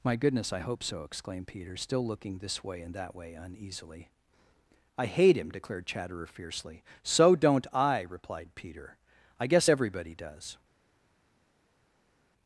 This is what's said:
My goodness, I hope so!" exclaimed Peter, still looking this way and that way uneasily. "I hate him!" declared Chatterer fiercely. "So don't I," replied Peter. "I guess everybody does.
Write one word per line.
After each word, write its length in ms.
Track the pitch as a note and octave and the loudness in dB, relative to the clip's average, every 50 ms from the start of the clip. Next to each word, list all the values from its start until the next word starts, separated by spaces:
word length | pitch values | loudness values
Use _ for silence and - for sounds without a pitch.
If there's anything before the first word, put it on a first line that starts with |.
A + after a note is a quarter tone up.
| - | 0
My 120 | C3 A#2+ | 0 0
goodness, 380 | A#2 C3+ C#3+ C3+ A#2 G2+ - G2+ | 4 2 2 2 2 -2 -2 -6
I 60 | F#2 | -4
hope 220 | F#2 B2 B2 - | -4 -6 -6 -6
so!" 220 | - - G#2+ E2 D2+ | -6 -8 -8 -8 -10
exclaimed 440 | D2 - - - - F#2 F#2 F2+ | -10 -12 -12 -10 -10 -10 -10 -10
Peter, 300 | - - G2+ F2 F#2 F2+ | -12 -12 -14 -12 -12 -10
still 280 | F#2 - - C3+ B2+ B2 | -10 -6 -2 -2 -2 -2
looking 320 | A2+ G#2+ - - G#2 F#2+ | -2 -6 -6 -8 -10 -10
this 260 | F2+ G#2 G2 - - - | -8 -8 -8 -8 -8 -8
way 180 | G2+ F2+ F2 | -8 -10 -10
and 140 | E2+ E2+ E2+ | -10 -10 -10
that 180 | G2 F#2 F2 F#2 | -10 -10 -10 -12
way 200 | F2+ E2+ E2 E2 | -14 -16 -14 -14
uneasily. 760 | D#2 E2+ F2+ F2+ - G#2 G2 F2+ - F2 D#2+ D#2+ E2+ E2+ _ _ _ _ _ _ _ _ _ _ _ _ _ _ _ _ _ _ | -14 -14 -14 -14 -14 -14 -12 -12 -12 -14 -14 -16 -18 -18 _ _ _ _ _ _ _ _ _ _ _ _ _ _ _ _ _ _
"I 80 | - B2+ | -4 -4
hate 320 | A2 - - F#3 F#3+ F3 | -2 2 6 8 8 8
him!" 140 | G#2+ D#2+ E2 | 6 0 -6
declared 340 | E2 G2 - - G#2+ F2+ F2+ | -10 -12 -10 -8 -8 -8 -8
Chatterer 400 | - - G#2+ F2+ F2+ F2+ E2+ E2 | -8 -8 -8 -8 -8 -8 -10 -10
fiercely. 580 | - - - F2 E2 - - - E2+ D#2+ - _ - - - _ | -12 -12 -14 -12 -10 -10 -10 -10 -12 -18 -18 _ -20 -20 -12 _
"So 320 | - - - D#3+ F3+ F#3 | 0 6 8 10 8 8
don't 320 | D3 D3+ D3 C#3 C3 - - - | 8 8 6 6 6 2 0 0
I," 280 | C3 C3+ C#3+ C3+ A2 | 2 2 2 2 0
replied 540 | F2+ E2+ F2+ E2+ - - F#2 E2 E2+ E2+ _ | -2 -8 -12 -14 -10 -10 -10 -10 -10 -14 _
Peter. 420 | - - F2+ D2+ D#2 C#2 - - _ _ _ _ _ _ _ _ _ | -14 -14 -14 -14 -14 -16 -18 -20 _ _ _ _ _ _ _ _ _
"I 80 | A#2 | 2
guess 220 | B2+ E3 F3 - | 4 6 6 8
everybody 480 | - D3+ C3+ B2+ G#2 F#2 F2+ E2+ E2 E2 | 6 6 6 4 -2 -2 -6 -8 -8 -12
does. 440 | - E2+ D2+ D2+ D2+ - - - _ _ _ _ _ _ _ _ _ _ _ _ _ _ _ _ _ _ _ _ _ _ _ _ _ _ _ _ _ _ _ _ _ _ _ _ _ _ | -12 -12 -14 -12 -14 -16 -16 -16 _ _ _ _ _ _ _ _ _ _ _ _ _ _ _ _ _ _ _ _ _ _ _ _ _ _ _ _ _ _ _ _ _ _ _ _ _ _